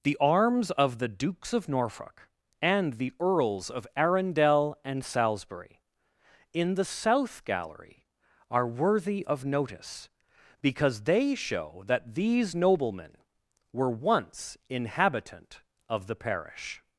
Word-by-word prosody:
The 145 0 +1
arms 210 +8 +4
of 140 -7 +2
the 125 +1 -2
Dukes 150 - -5
of 225 -10 -1
Norfolk 125 -6 -4 0.3
and 175 -2 +3
the 130 +3 -5
Earls 135 - +1
of 125 - -8
Arundel 150 -3 +4
and 135 -1 -5
Salisbury, 110 -8 -3 0.7
in 170 +2 0
the 195 0 0
south 240 +6 0
gallery, - - -7 0.4
are 125 0 +2
worthy 195 - 0
of 140 -2 -2
notice, 140 -7 -4 0.5
because 135 -5 +1
they 275 - +3
show 90 - -5
that 120 -1 -1
these 220 0 +1
noblemen 170 - +1 0.6
were 130 +1 +1
once 115 -2 -1
inhabitant 120 -4 -1 0.3
of 110 -4 -4
the - - -6
parish. - - -6
145 Hz, 120 wpm, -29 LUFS, 120-185 Hz, 0.7 s, arms